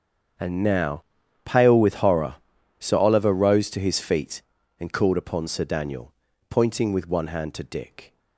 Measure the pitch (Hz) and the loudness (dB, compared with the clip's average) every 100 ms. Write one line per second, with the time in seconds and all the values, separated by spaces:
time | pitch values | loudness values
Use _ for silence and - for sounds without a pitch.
0 | _ _ _ _ 90 90 104 95 78 73 | _ _ _ _ -6 -2 0 0 -2 -6
1 | _ _ _ _ - 127 123 117 104 - | _ _ _ _ 0 4 6 6 4 2
2 | 101 85 71 - _ _ _ _ - 92 | 2 2 -2 -10 _ _ _ _ -2 2
3 | 104 110 104 92 101 104 101 98 95 - | 4 4 2 2 2 2 0 -4 -4 -4
4 | - 82 - - _ _ _ _ 85 - | -2 -2 -2 -14 _ _ _ _ -10 0
5 | 98 87 - 87 80 - 80 80 73 65 | 0 0 -4 -6 -6 -6 -4 -4 -4 -10
6 | 60 _ _ _ _ - 117 - 110 95 | -14 _ _ _ _ 0 0 0 -2 -2
7 | 85 87 80 82 78 - 69 73 58 - | -2 -4 -4 -6 -8 -10 -10 -10 -12 -20
8 | - _ _ | -20 _ _